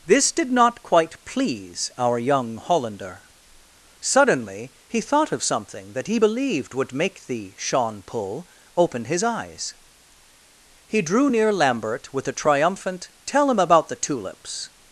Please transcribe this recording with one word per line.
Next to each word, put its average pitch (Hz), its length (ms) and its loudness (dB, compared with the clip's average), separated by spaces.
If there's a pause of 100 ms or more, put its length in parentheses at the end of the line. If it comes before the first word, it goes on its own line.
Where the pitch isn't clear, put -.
This 254 260 4
did 294 200 -2
not 240 300 2
quite 165 440 2
please 107 720 -6
our 120 200 0
young 120 400 0
Hollander. 104 680 -4 (760)
Suddenly 117 760 0 (140)
he 233 120 -2
thought 294 320 0
of 131 120 -4
something 104 500 -6
that 123 140 -6
he 220 100 0
believed 220 580 0
would 127 200 -4
make 175 320 -4
the 104 320 -8
"Shon 113 460 -2
Pull" 113 440 -8 (300)
open 160 280 2
his 175 160 -2
eyes; 160 520 -6 (1120)
he 214 140 0
drew 226 280 2
near 220 240 2
Lambert 123 600 0
with 135 140 -2
a 131 40 -2
triumphant 175 760 0 (160)
"Tell 277 240 2
him 233 100 2
about 165 280 6
the 127 80 -6
tulips!" - 760 -8 (220)